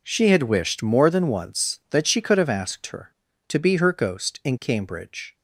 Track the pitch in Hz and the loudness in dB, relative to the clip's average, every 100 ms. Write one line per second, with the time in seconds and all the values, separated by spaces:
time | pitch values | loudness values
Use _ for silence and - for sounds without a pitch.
0 | - - 220 185 120 101 82 - 110 120 | -8 2 4 4 4 0 0 -4 0 4
1 | 156 185 170 101 85 - - - _ 147 | 4 2 0 -2 -6 -6 -6 -6 _ -2
2 | 156 233 - 196 151 98 92 - - - | 0 -2 2 2 2 -2 -4 -10 -12 -14
3 | - _ _ _ _ 151 180 185 180 180 | -16 _ _ _ _ 0 2 4 2 0
4 | 101 92 - - - 127 - 113 95 85 | -4 -4 -8 -8 -6 -4 -2 -4 -4 -10
5 | 92 - - _ | -12 -14 -16 _